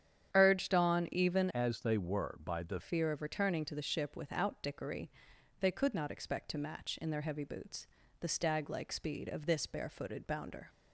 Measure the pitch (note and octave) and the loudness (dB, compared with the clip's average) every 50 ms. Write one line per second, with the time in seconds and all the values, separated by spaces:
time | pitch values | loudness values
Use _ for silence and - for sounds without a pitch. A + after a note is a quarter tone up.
0 | _ _ _ _ - _ - F#3+ F#3+ F#3+ G3 F#3+ - - G3 F3 F3 F3 E3+ F3 | _ _ _ _ -20 _ 6 8 8 8 8 4 2 2 4 4 6 6 4 2
1 | F3 - - F3 F3+ F3+ F3 F#3+ F#3 F#3 - A#2+ B2 A#2+ A#2 - - A#2 A2+ G#2 | 2 0 2 2 2 4 4 2 2 2 2 2 2 2 0 0 2 2 2 2
2 | F2+ F2 G2 G2+ E2 C#2 - - D#2 F#2 E2+ E2+ F2 E2+ F#2+ F2+ - - F3 E3 | 2 2 0 0 0 -2 -6 -8 -4 -4 -2 -2 -2 -2 -4 -4 -2 -2 0 0
3 | D#3+ D#3 D3+ D3 D#3 D3+ - - G3+ G3 F3+ D#3+ D3+ - - D3 C#3+ - - D#3+ | 0 0 0 -2 -4 -6 -2 0 0 2 2 0 -2 -2 -4 -6 -4 -2 -2 -2
4 | D3 C#3+ - - D3 - - D#3+ F3+ A3 C4+ _ - C#3+ C#3+ - C3 C#3+ E3 - | -2 -4 -4 -10 -8 -4 -2 -2 -2 -2 -2 _ -6 -6 -6 -4 -6 -6 -4 -6
5 | - - - - - - - - _ _ _ _ - F#3+ F#3 - C#4 C#4 B3 F3 | -8 -10 -14 -20 -20 -20 -20 -20 _ _ _ _ 0 2 2 2 0 2 2 0
6 | D3+ C#3+ - - - - C3+ - - - - D3+ D3 D3+ D#3 - - - - - | -2 -2 -4 -8 -4 -4 -4 -4 -4 -4 -4 -4 -4 -4 -6 -8 -6 -8 -6 -4
7 | D#3+ D#3+ D#3 D3 C#3+ D#3+ D3 D3+ D3 - - - - - - - - _ _ _ | -2 -2 -2 0 -2 -2 -4 -4 -4 -6 -6 -8 -8 -8 -12 -12 -12 _ _ _
8 | - _ _ _ - E3 - - - D#3+ D#3 D#3 D3 - D#3 - - - - - | -20 _ _ _ -4 -4 -2 0 2 2 2 2 0 -2 -4 -6 -4 -6 -8 -4
9 | - D#3+ C#3+ - - - - E3 D3 D#3+ E3 D3+ - - - - - - - - | -4 -4 -4 -2 -4 -4 -6 -2 0 0 0 0 0 -6 -4 -6 -6 -6 -6 -6
10 | C3+ - A2 C3 - - D#3 D#3 D3+ - - - - - - _ _ - | -6 -6 -6 -8 -4 -4 -4 -4 -4 -8 -10 -12 -14 -16 -20 _ _ -20